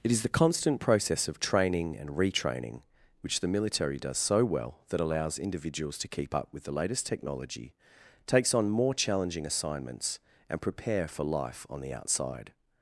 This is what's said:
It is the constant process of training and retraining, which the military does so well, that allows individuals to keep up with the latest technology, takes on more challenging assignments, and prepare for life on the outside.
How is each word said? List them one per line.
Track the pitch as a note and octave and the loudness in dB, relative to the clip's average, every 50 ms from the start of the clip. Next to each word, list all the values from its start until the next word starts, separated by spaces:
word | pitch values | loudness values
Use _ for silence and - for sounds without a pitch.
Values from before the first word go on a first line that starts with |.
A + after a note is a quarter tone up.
| - | 2
It | A#2 | 2
is | A#2+ A2 - | 2 2 2
the | B2 | 0
constant | - - D#3+ E3 E3 - - D#3+ C#3+ G#2 | 4 6 6 6 6 4 2 2 2 2
process | - - A2+ G#2 - - E2 - - | 4 4 4 4 4 0 0 0 0
of | - D2+ - | -4 -4 -4
training | - - - G2 F#2+ F#2 F2+ E2+ E2 E2 D2+ | -2 2 4 4 4 4 2 2 0 -2 -4
and | G1+ C#2+ D2 | -6 -8 -4
retraining, | C#2+ D#2 F#2+ G2 - - - D2 B1 B1 A#1+ A1+ A1+ A#1+ - _ _ _ - _ _ _ | 0 2 2 2 2 0 0 0 -2 -2 -6 -8 -10 -12 -14 _ _ _ -20 _ _ _
which | - - - - | -6 -4 -2 0
the | - | 0
military | F2 F#2+ G#2 G#2+ G#2 - - D#2+ C#2+ C#2 | 2 2 2 2 0 0 0 0 0 0
does | C2+ - C2+ C2+ | -2 -4 -4 -2
so | - - - G2+ G#2+ B2 | -2 2 4 4 4 6
well, | A2 E2 C2+ A#1 B1 - - _ - | 4 2 0 -2 -4 -10 -14 _ -4
that | - E2 | -2 0
allows | E2+ D#2+ D#2+ D#2+ D#2 D#2 - | 0 2 2 0 0 -2 -2
individuals | - - G2 F2+ D#2+ D2 E2 C#2 - D#2 C#2+ C#2+ - | -2 -4 -4 -4 -4 -6 -6 -4 -4 -6 -6 -6 -8
to | - | -8
keep | - - - C#2+ - | -6 -4 -6 -4 -2
up | - C#2+ - _ | -2 -4 -4 _
with | - C#2+ | -12 -10
the | - - | -8 -6
latest | C#2+ D2 E2 F#2+ B2 - - | -4 -2 -2 -2 -2 -4 -2
technology, | - A2+ - - C#2+ C#2 B1+ C2 B1 - A#1 A#1 - _ _ _ _ - - - - - _ _ | -4 -6 -4 -4 -6 -6 -6 -8 -10 -10 -12 -12 -14 _ _ _ _ -20 -20 -20 -20 -20 _ _
takes | - - C3 B2 - - | 4 4 4 6 6 4
on | A#2 G#2+ G#2 | 4 4 4
more | G#2+ A2+ B2+ C3 C3 | 2 2 2 2 2
challenging | - - G#2+ G2 F#2+ F#2 F2+ E2 E2 D2+ | 0 0 2 2 2 2 0 -2 -4 -4
assignments, | D2 - - - D#2 D2+ C#2+ C2 B1 B1 - - - - - _ _ _ _ _ _ | -4 -4 -2 -2 -2 -4 -4 -6 -8 -8 -6 -6 -6 -6 -8 _ _ _ _ _ _
and | - D#2+ | -6 -2
prepare | - - - - - A#2 A2 G2 E2 D#2 | -2 -4 -4 -2 -4 0 0 0 0 -2
for | - - D2+ | -2 -2 -2
life | D2+ D#2 D2 C2+ A#1+ - - - - | 0 0 -2 -2 -4 -8 -12 -12 -10
on | C#2 C#2+ | -10 -8
the | C2+ C2+ | -6 -8
outside. | C2+ A1+ - - - - C#2 B1+ C2 A#1+ A1 - _ _ _ _ _ _ | -8 -8 -4 -2 -2 -2 -2 -4 -6 -8 -12 -16 _ _ _ _ _ _